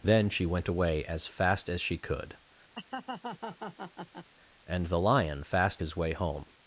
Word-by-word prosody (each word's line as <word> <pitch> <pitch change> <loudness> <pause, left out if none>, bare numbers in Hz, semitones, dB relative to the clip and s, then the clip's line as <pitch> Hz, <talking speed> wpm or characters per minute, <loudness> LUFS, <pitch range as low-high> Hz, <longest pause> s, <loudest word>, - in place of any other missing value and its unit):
Then 105 0 +6
she 90 - +1
went 90 +1 -1
away 85 -4 +1
as - - -2
fast - - +2
as 90 0 -1
she 85 0 0
could, - - -6 2.3
and 90 0 -2
the 85 -1 +2
Lion 75 -7 +3
fast 95 +4 +2
his 80 0 -5
way 80 -2 0
home. 80 - -3
90 Hz, 145 wpm, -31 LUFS, 80-95 Hz, 2.3 s, Then